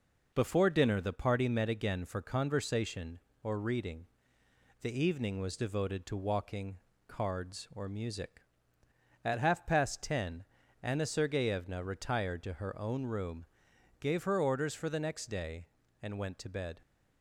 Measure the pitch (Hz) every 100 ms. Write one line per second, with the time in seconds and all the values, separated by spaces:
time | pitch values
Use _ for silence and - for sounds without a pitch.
0 | _ _ _ - 117 160 190 156 127 101
1 | 92 - 127 123 127 113 110 110 107 92
2 | 85 104 - 127 139 143 - 117 110 -
3 | 82 85 _ _ 110 104 110 123 98 80
4 | 87 _ _ _ _ _ _ _ 120 123
5 | 170 151 107 95 95 - 113 104 98 95
6 | - 101 98 104 - 104 95 92 _ _
7 | - - 101 92 92 92 - - 98 104
8 | 117 98 - - _ _ _ _ _ _
9 | _ _ 117 120 151 - - 160 135 -
10 | - 147 92 82 - _ _ _ 117 143
11 | 156 - 151 143 120 95 92 90 92 95
12 | - 120 95 87 98 85 98 - 104 131
13 | 127 110 90 82 82 _ _ _ _ _
14 | 139 170 185 196 139 131 151 - 160 156
15 | 156 - - 101 80 82 85 _ _ _
16 | 104 101 98 90 101 95 87 85 _ _
17 | _ _